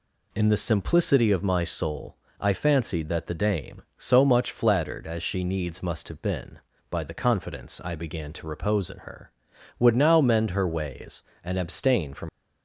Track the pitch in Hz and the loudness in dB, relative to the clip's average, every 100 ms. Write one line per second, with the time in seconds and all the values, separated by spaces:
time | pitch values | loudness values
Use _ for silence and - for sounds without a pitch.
0 | _ _ _ - 107 107 - 104 - 170 | _ _ _ 0 2 4 2 0 4 2
1 | - 135 113 95 98 90 85 - 80 73 | 4 4 4 2 2 0 0 -2 -4 -4
2 | 53 _ _ _ 104 98 147 139 - 85 | -10 _ _ _ -2 0 2 2 0 -4
3 | 78 85 - 85 104 87 65 - - _ | -2 -4 -2 -2 0 0 -6 -16 -20 _
4 | - 127 139 120 - - 113 95 82 57 | 2 4 6 2 0 0 2 2 0 -6
5 | 80 85 - 92 90 95 87 82 90 78 | -6 -6 -4 -2 -2 -2 -4 -4 -4 -4
6 | - 82 104 78 - - _ _ _ 85 | -6 -6 -4 -4 -8 -18 _ _ _ -6
7 | 76 - 123 107 - 76 62 - - 82 | -6 -2 0 0 -2 -10 -10 -10 -8 -6
8 | 82 80 78 - 82 76 104 107 92 - | -6 -6 -8 -10 -10 -4 0 0 -2 -8
9 | - - - _ _ _ - _ 120 117 | -14 -16 -20 _ _ _ -20 _ 4 4
10 | 151 165 131 113 98 95 92 80 76 65 | 4 6 6 4 2 0 0 0 -4 -8
11 | - - _ _ 87 92 87 - 131 123 | -12 -14 _ _ -4 -2 -2 0 2 2
12 | 73 - 82 _ _ _ | -2 -8 -10 _ _ _